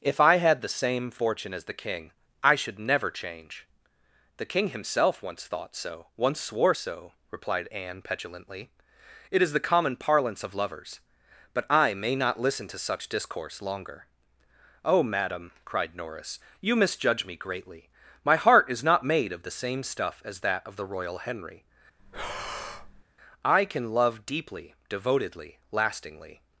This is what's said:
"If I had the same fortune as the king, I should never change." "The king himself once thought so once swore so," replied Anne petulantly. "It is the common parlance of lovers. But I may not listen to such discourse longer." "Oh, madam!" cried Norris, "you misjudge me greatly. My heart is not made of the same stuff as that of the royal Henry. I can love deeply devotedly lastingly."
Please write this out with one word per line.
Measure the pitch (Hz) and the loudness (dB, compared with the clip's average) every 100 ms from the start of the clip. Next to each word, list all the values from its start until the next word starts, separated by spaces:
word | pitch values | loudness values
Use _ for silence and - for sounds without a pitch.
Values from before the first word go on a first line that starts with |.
"If | 143 139 | 0 6
I | 151 175 | 6 8
had | 170 139 | 6 2
the | - | 0
same | - 127 127 123 | -2 -2 0 -4
fortune | - 113 104 98 | 0 0 0 -4
as | 90 | -8
the | - | -8
king, | - 113 87 80 _ _ _ | -10 -6 -8 -10 _ _ _
I | 139 | 4
should | 147 - 98 | 4 0 -6
never | 110 139 95 | 2 2 2
change." | - 90 82 80 - - _ _ _ _ _ _ - | -6 -10 -10 -14 -16 -16 _ _ _ _ _ _ -10
"The | 113 | -4
king | 180 202 | -2 -2
himself | 120 - 120 175 - | -4 -2 4 4 2
once | 95 82 | -8 -10
thought | - 82 85 | -6 -6 -6
so | - 87 82 - - | -8 -8 -10 -14 0
once | 123 147 | 0 0
swore | - 107 175 | -6 4 4
so," | 170 - 85 87 _ _ | 4 -4 -10 -14 _ _
replied | 104 - 92 87 | -10 -2 -2 -2
Anne | 104 92 92 | -10 -10 -12
petulantly. | - 92 90 87 87 95 113 _ _ _ - - - | -6 -6 -6 -12 -12 -14 -14 _ _ _ -20 -20 -2
"It | 190 | 2
is | 175 | 2
the | 143 - | 2 4
common | 175 156 120 | 4 4 -2
parlance | - 151 123 98 | 2 4 2 -4
of | 101 | -8
lovers. | 98 101 - - - _ _ _ - _ | -4 -4 -4 -14 -20 _ _ _ -20 _
But | 123 - | -6 2
I | 151 135 | 4 4
may | 98 110 | 0 -2
not | 135 127 - | 0 0 0
listen | 127 131 98 | -2 -2 -10
to | 95 | -8
such | - 95 - | -4 -6 -2
discourse | 110 - 90 78 - | -4 -4 -8 -8 -8
longer." | 98 98 82 71 - _ _ _ _ _ _ _ | -6 -6 -8 -14 -20 _ _ _ _ _ _ _
"Oh, | - 185 | 4 4
madam!" | 127 98 95 90 87 _ | 4 0 -2 -4 -10 _
cried | - 98 85 87 | -4 -2 -2 -6
Norris, | 82 78 - - - _ | -10 -10 -12 -14 -16 _
"you | 190 233 | 0 2
misjudge | 190 - 123 113 95 | 2 2 2 2 -4
me | |
greatly. | 87 95 92 95 85 _ _ - _ | -10 -6 -8 -8 -18 _ _ -20 _
My | 143 160 | 2 6
heart | 226 240 - | 8 8 6
is | 117 | 0
not | 143 170 | 2 2
made | 131 160 104 | 4 0 0
of | 87 | -6
the | 90 | -10
same | - 123 131 | -6 -6 -4
stuff | 127 - 90 - | -6 -4 -4 -4
as | 113 90 | -12 -6
that | 101 95 | -4 -4
of | - 98 | -6 -10
the | 98 | -6
royal | 95 90 90 | -4 -6 -6
Henry. | - 117 85 - _ _ _ _ - - - - - - - - - - _ _ - _ | -8 -8 -10 -16 _ _ _ _ -18 -10 -8 -8 -10 -10 -10 -14 -18 -20 _ _ -20 _
I | 131 175 | 4 4
can | 196 147 117 | 4 -2 0
love | 113 120 113 104 | 4 4 2 -6
deeply | 151 - 92 78 _ _ | -6 -6 -12 -12 _ _
devotedly | 101 110 135 95 85 78 - _ | -4 0 0 0 -8 -16 -18 _
lastingly." | 104 107 - 78 78 78 76 _ _ | 0 0 -2 -14 -14 -18 -20 _ _